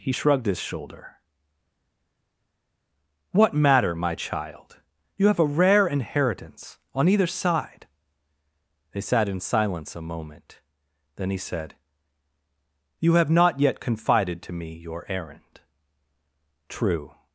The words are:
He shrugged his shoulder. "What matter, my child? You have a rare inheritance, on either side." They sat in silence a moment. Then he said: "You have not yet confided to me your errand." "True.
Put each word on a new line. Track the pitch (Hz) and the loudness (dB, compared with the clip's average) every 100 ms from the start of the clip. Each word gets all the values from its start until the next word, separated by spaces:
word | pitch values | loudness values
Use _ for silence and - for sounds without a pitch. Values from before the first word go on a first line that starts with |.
He | 135 | -4
shrugged | 123 147 139 110 | 0 2 2 0
his | 90 | -4
shoulder. | - 82 71 - - _ _ _ _ _ _ _ _ _ _ _ _ _ _ _ _ _ _ _ _ _ _ | -6 -10 -10 -16 -20 _ _ _ _ _ _ _ _ _ _ _ _ _ _ _ _ _ _ _ _ _ _
"What | 185 214 | 2 4
matter, | 147 147 135 101 | 4 6 6 4
my | 85 87 82 | 0 -4 -4
child? | - 80 78 76 _ - _ _ _ - | -6 -6 -8 -14 _ -20 _ _ _ 0
You | 202 | 0
have | 202 | 2
a | |
rare | 151 143 185 208 190 | 0 4 4 4 2
inheritance, | 143 120 147 131 95 82 - - - _ | 0 -2 0 0 -2 -10 -16 -20 -20 _
on | 131 160 | 0 2
either | 202 175 | 2 0
side." | - 180 165 - - - _ _ _ _ _ _ _ _ _ _ | -2 -2 -2 -4 -18 -20 _ _ _ _ _ _ _ _ _ _
They | 101 | -8
sat | - 120 104 | 0 0 0
in | 95 | -4
silence | - 113 104 85 80 | -2 0 0 -2 -8
a | 85 | -10
moment. | 82 82 78 76 _ - _ _ _ _ _ | -8 -8 -10 -14 _ -20 _ _ _ _ _
Then | - 95 | -6 -4
he | 95 | -4
said: | - 85 78 - _ _ _ _ _ _ _ _ _ _ _ _ | -4 -8 -8 -14 _ _ _ _ _ _ _ _ _ _ _ _
"You | 165 | 2
have | 170 151 | 4 4
not | 165 175 139 | 4 4 4
yet | 139 - | 0 0
confided | - 110 - 117 90 85 | -4 -2 2 2 2 -6
to | - | -8
me | 87 82 82 | -8 -8 -10
your | 82 80 - | -10 -10 -6
errand." | 92 80 - _ - _ _ _ _ _ _ _ _ _ _ _ | -6 -6 -16 _ -20 _ _ _ _ _ _ _ _ _ _ _
"True. | - 110 82 71 - _ | -2 0 0 -4 -20 _